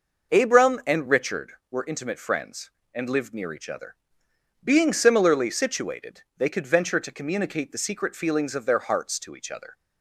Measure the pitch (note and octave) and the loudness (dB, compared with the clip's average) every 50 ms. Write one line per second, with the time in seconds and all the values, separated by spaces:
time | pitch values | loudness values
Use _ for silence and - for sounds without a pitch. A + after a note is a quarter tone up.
0 | _ _ _ _ _ _ - G3 B3+ A3 A#3+ B3 B3+ C4 B3+ A#3 - - D3+ E3 | _ _ _ _ _ _ 2 2 4 8 8 8 8 8 2 0 0 0 0 0
1 | C#3 A#2+ C#3 B2+ - - G#2 D#2+ C#2 - - _ _ _ B2+ B2+ - D#3 D#3 - | 2 2 2 2 2 -2 -8 -8 -8 -12 -20 _ _ _ -6 -6 -6 -4 -8 -8
2 | - - - - - - G2+ D#2 B1 G#1 - - - _ _ _ _ _ _ A#2+ | -6 -8 -8 -8 -4 -4 -2 -4 -4 -10 -16 -18 -18 _ _ _ _ _ _ -8
3 | B2+ B2 C3 C#3 A#2+ G#2+ A2 G#2+ F#2+ E2+ D#2 D2 - - C#2+ - - - - _ | -6 -2 -2 -2 -4 -4 -10 -8 -8 -8 -8 -10 -10 -12 -10 -12 -12 -18 -20 _
4 | _ _ _ _ _ _ _ _ _ _ _ _ _ - C4+ D#4 E4+ D4+ A3 - | _ _ _ _ _ _ _ _ _ _ _ _ _ 2 4 4 4 2 0 4
5 | - A#3 A#3 A3 F#3 F3 D3+ C#3 B2 A2 - - C4+ B3+ - - A2+ E2+ C2 B1 | 4 6 6 6 6 4 4 4 0 -4 -2 -4 -4 -4 -4 -6 -6 -6 -8 -10
6 | - - _ - _ _ _ _ B2+ D3 - G3+ C#3 B2+ D#3 E3+ F3+ F3+ - D#3+ | -12 -18 _ -20 _ _ _ _ -4 -2 -2 -4 -2 2 2 2 2 2 -2 -4
7 | - - _ - C#3+ D3 F3+ G#3 F#3+ - - D#3+ C#3 - - D3+ - - G3+ - | -4 -4 _ -10 -6 -6 -4 -4 -4 -4 -4 -8 -8 -6 -8 -8 -6 -6 -6 -6
8 | G3+ - - - E3+ D#3+ D#3 D3+ D3+ C3+ B2+ C#3 A2 B2+ A#2+ A2 - - A2 F2+ | -6 -6 -6 -4 -4 -2 0 0 -2 -2 -6 -4 0 2 0 0 2 0 -2 -2
9 | - - - - - - C#2+ C2 - - - - - - - _ _ _ _ _ | -2 -6 -10 -10 -10 -14 -16 -16 -14 -14 -14 -14 -14 -20 -20 _ _ _ _ _